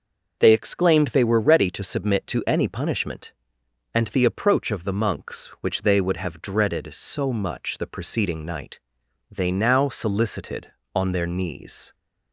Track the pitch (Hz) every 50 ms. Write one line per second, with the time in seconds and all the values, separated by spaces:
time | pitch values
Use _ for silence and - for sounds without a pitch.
0 | _ _ _ _ _ _ _ _ - 113 110 107 - - - - 180 175 160 151
1 | 151 127 - 139 123 113 117 113 107 135 160 151 104 92 - - 101 - - 110
2 | 87 104 98 98 _ - - 120 - - 131 175 196 202 - 110 135 170 143 -
3 | - 76 65 - - - _ _ _ _ _ _ _ _ _ _ _ _ _ 117
4 | 117 - - 135 123 117 - - - 208 196 135 - - 107 90 85 98 92 101
5 | 110 104 82 69 - - - - - - - _ - 92 - - 107 104 101 101
6 | 92 92 92 82 90 90 80 82 - 101 95 107 104 101 95 80 69 76 - -
7 | - - - 151 139 135 123 110 98 90 67 58 - - - - 87 - - -
8 | 90 - - 113 104 87 80 80 76 85 82 76 62 - - _ _ _ _ _
9 | _ _ _ _ _ _ 104 - 92 90 92 95 107 120 127 135 143 139 - -
10 | - 110 98 104 117 110 - - - - 69 53 - - _ _ _ _ _ 95
11 | 95 92 92 90 85 87 87 92 92 85 69 53 50 - - - - - _ _
12 | _ _ _ _ _ _